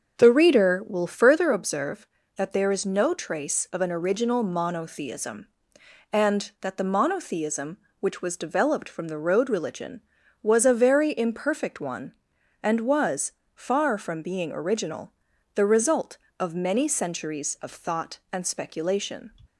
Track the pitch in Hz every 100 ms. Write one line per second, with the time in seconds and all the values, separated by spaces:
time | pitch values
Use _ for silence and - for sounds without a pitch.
0 | _ - 240 247 339 262 190 180 - 185
1 | 175 - 240 311 339 208 - 147 143 208
2 | _ _ _ - 190 196 196 196 196 190
3 | 269 349 - 160 143 - - 175 180 170
4 | 180 196 233 240 208 175 170 170 165 -
5 | 139 - - 107 - _ _ _ - -
6 | _ 214 208 202 - _ 190 190 190 190
7 | 294 381 - 170 151 147 143 180 _ _
8 | 196 - 180 175 160 180 269 - - -
9 | 165 151 160 196 269 196 156 - - -
10 | _ _ _ _ 214 226 247 233 247 285
11 | 302 - 233 226 285 311 185 - 139 117
12 | 143 _ _ _ _ _ 214 226 226 294
13 | 202 139 - _ _ _ - 262 302 208
14 | - 160 170 185 160 - 160 220 175 -
15 | - _ _ _ _ - 202 220 226 294
16 | - - _ _ 175 170 180 214 294 -
17 | 175 170 156 151 147 - - - - 165
18 | - - _ 190 180 - - - 165 196
19 | - 107 220 _ -